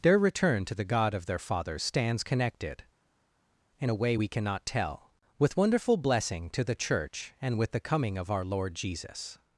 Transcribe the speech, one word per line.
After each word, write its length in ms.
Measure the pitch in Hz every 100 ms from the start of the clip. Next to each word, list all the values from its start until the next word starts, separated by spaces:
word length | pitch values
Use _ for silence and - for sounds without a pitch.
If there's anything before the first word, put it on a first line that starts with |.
Their 160 | 165 202
return 480 | 196 - 185 107
to 80 | 92
the 120 | 101
God 280 | 95 117 110
of 140 | 98 85
their 100 | 90
fathers 460 | - 90 85 78
stands 400 | - 143 117 117
connected, 640 | - 127 120 _ - - - _ _ _ _ _ _ _ _ _
in 100 | 127
a 80 | 107
way 200 | 120
we 160 | 117 107
cannot 380 | 120 104 98 -
tell, 460 | 120 82 73 - _ _ _
with 180 | 143 -
wonderful 420 | 208 233 - 220
blessing 520 | 135 117 - 87 85
to 140 | -
the 100 | 123
Church, 580 | 117 - 110 76 - - _
and 200 | 131 113
with 100 | 113
the 100 | 117
coming 380 | - 156 117 95
of 140 | 90
our 120 | 101
Lord 300 | 92 98 95
Jesus. 640 | 85 98 82 - - - - _